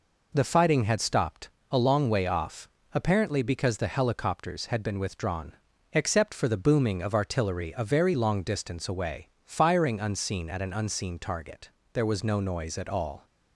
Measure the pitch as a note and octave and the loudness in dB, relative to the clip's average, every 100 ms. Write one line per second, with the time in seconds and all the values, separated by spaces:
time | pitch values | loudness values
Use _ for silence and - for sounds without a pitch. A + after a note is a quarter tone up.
0 | _ _ _ D3 B2+ E3+ E3+ C#3+ G#2 A2 | _ _ _ -2 2 4 4 4 2 0
1 | - A#2+ E2 _ - _ _ C3+ B2 C#3+ | 2 0 0 _ -20 _ _ 2 4 4
2 | C3+ G#2 F2+ F2+ D#2 - - _ _ - | 4 2 2 0 -2 -10 -20 _ _ -4
3 | - G3+ G3+ D3 A#2 C3+ C3 G#2+ A2 - | 2 2 2 0 0 0 0 0 -2 0
4 | B2+ G#2+ G2+ F2+ - - - A#2 G#2+ G2 | 0 0 -2 -4 -8 -10 -4 -4 -2 -2
5 | F#2+ - G#2+ E2+ D2+ - _ _ _ D#3+ | -4 -2 -4 -4 -8 -16 _ _ _ 0
6 | - G#3 G#3+ - C3 G#2+ D3 D3+ A#2+ F#2 | 2 2 2 0 0 2 4 4 4 0
7 | F#2+ G#2+ G2+ - G#2 F2 E2 - G#2+ C#3+ | 0 0 0 0 0 -2 -4 -6 0 2
8 | F#3 D3 A2 G2+ F2+ G2+ - F2 - F#2 | 2 2 2 0 -2 -4 -4 -8 -6 -4
9 | E2+ C2+ - _ _ - D#3+ F3+ D3+ G#2+ | -4 -6 -14 _ _ 2 4 4 2 0
10 | G#2 G2 - G2 E2 F#2 F#2+ G2 G#2+ - | -2 -4 -4 -4 -4 -6 -4 -4 -4 -4
11 | F#2 F2 - E2+ D2+ - - _ _ - | -6 -6 -6 -6 -8 -18 -20 _ _ -2
12 | A2 G2+ A2 G#2 G2 F2 D#2+ G2+ F2+ F#2+ | 0 0 0 0 0 -2 -4 -8 -4 -4
13 | D#2 C#2 _ _ _ | -4 -8 _ _ _